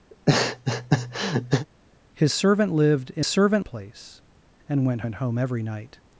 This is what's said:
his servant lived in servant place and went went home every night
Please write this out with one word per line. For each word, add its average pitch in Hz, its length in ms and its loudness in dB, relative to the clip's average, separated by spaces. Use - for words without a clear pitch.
his 147 160 2
servant 202 400 2
lived 151 380 2
in 156 160 -4
servant 202 400 2
place - 640 -12
and 135 200 2
went 120 140 -2
went 113 140 -6
home 120 220 -4
every 123 280 -2
night 110 340 -10